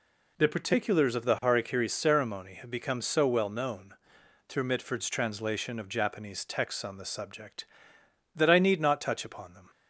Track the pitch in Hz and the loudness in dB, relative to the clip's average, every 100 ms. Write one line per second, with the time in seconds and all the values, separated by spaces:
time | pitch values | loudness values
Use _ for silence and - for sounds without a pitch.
0 | _ _ _ _ 151 - - 247 - 180 | _ _ _ _ 2 2 0 0 4 4
1 | 135 117 117 110 123 120 - 127 113 - | 4 2 0 2 4 4 2 -2 0 2
2 | 156 151 123 98 92 95 123 120 - 123 | 4 4 2 -6 -10 -16 -8 -6 -4 -4
3 | - - 139 120 101 110 131 98 98 - | -2 2 4 2 0 -2 -4 -6 -14 -20
4 | _ _ _ _ _ 143 127 127 - 120 | _ _ _ _ _ -4 0 -2 -2 -6
5 | - - 117 104 110 107 - 117 95 113 | -4 -2 -4 -2 -4 -2 -4 -8 -6 -2
6 | 104 - 104 92 - - 120 - 104 98 | -2 -2 -12 -12 -8 -4 -4 -4 -8 -10
7 | 95 - 98 101 107 - - - - - | -10 -10 -10 -12 -14 -16 -16 -20 -20 -20
8 | _ _ _ 156 156 175 190 180 151 147 | _ _ _ 2 6 8 6 4 2 0
9 | - 117 113 - 92 92 90 _ | -2 -4 -8 -14 -18 -20 -20 _